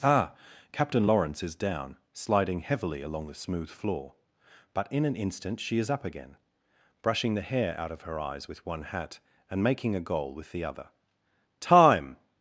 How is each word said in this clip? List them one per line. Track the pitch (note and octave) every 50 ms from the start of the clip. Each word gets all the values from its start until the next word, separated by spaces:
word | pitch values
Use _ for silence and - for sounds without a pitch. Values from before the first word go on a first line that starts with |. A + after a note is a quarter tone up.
| -
Ah! | C#3 D3 C3 F#2 - - - - - - - - _
Captain | - - D3 C#3+ - A#2+ G#2
Lawrence | G#2 A2 G#2 E2+ D2+ D#2 - F#2
is | E2+ D#2+
down, | _ G#2 G2 F2 D2 C2+ C2+ C#2 _ _ _ _
sliding | - - - G#2+ G2+ G2 F#2 F2+ E2+
heavily | - - C#3 C3 G#2 E2+ D2+ C#2
along | C#2 D#2 D#2 D#2 D#2
the | D2 D2
smooth | - - - F2+ E2+ D#2+ D2+
floor; | - - - G#2 F#2 C#2+ C2+ C2+ _ _ _ _ _ _ _ _ - - _ _ _
but | G2 G2+ -
in | C3+ C#3+ D3+
an | D3 B2+
instant | G2+ G#2 F#2+ F2+ - - F#2+ A2 G#2+
she | - - A#2 A2+
is | A2+ G#2+
up | C#3+ C3+ -
again, | F2+ D2+ D2 C2 C2 C#2+ _ _ _ _ _ _ _ _ _ _ _ _ _ -
brushing | A2 A2 - - A#2 G#2+
the | G#2
hair | F2+ - C3 B2+ A2 F2 D#2 D#2
out | E2+ D#2+
of | D#2+ D#2 -
her | F2 D#2+ D#2
eyes | D2+ C#2 C#2+ C#2+ -
with | - E2 - _
one | F2+ E2 D#2+
hat | D2 - - F2+ D#2+ - - - _ _ _ _ _ _
and | F#2+ G2
making | G2+ B2 C3+ C3 - A#2 G2+
a | F#2
goal | E2+ - F2+ D#2 C#2+ C2+ C#2
with | D#2 D#2 -
the | - F2 E2
other. | D2+ C2+ - C#2+ - _ _ _ _ _ _ _ _ _ _ _ _ _ _
"Time!" | - - E3+ F3+ E3 D3+ A#2+ E2 C#2+ C2+ B1+ _ _ _ _ _